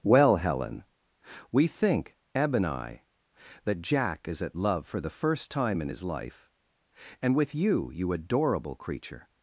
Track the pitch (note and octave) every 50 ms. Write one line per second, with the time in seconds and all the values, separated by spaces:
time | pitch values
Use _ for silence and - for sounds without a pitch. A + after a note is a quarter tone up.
0 | - G2+ A#2 C3+ D3 C3 G#2 D#2+ E2 F2+ C#2+ C2 B1+ A1 A1 A1+ - _ _ _
1 | _ _ _ _ _ - - - - _ - C3 D#3+ E3+ - - G#3+ G#3 D#3+ F2+
2 | - - _ _ _ _ _ B2+ D3 D3 C3 A2 F#2+ D#2+ C#2 B1+ A1+ A1+ A1+ A#1
3 | _ _ _ _ _ _ _ _ - - - - _ G#2 G#2 F2 E2+ - D3 C#3
4 | B2+ F#2+ D#2+ - - - E2 D2 F2+ D2+ - E2+ G2 G#2 F#2+ E2 C#2+ - - F#2+
5 | D2 D#2 - - - D#3 D#3+ C#3 - - - C#3+ B2+ A2+ G2 E2+ D2+ C#2 A#1 -
6 | F2+ F2+ D#2+ C2 A1 A#1+ - - - _ _ _ _ _ _ _ _ _ _ -
7 | - - - _ - B2+ B2+ D3 D3 - - D3 F3+ A3 F3+ A2 C#2 A#1+ C#2+ E2
8 | F2+ F2 F2+ E2 D#2+ F2 A#2+ C3+ D#3 C#3+ G#2+ D#2 - D2+ C2 - - - D2+ -
9 | - - - A#1 - _ _ _